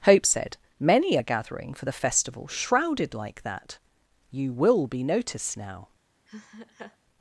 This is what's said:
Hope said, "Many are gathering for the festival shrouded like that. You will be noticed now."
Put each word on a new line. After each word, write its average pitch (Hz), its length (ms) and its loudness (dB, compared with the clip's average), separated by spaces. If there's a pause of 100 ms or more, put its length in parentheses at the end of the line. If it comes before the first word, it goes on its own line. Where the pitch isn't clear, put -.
Hope 202 220 8
said, - 320 -2 (220)
"Many 214 380 4
are 123 60 2
gathering 120 520 -6
for - 120 -10
the 135 80 -4
festival 123 540 -2
shrouded 262 680 -2
like 107 280 -10
that. - 360 -10 (500)
You 135 220 -4
will 143 360 2
be 127 160 -6
noticed 160 540 -4
now." 98 320 -14 (1300)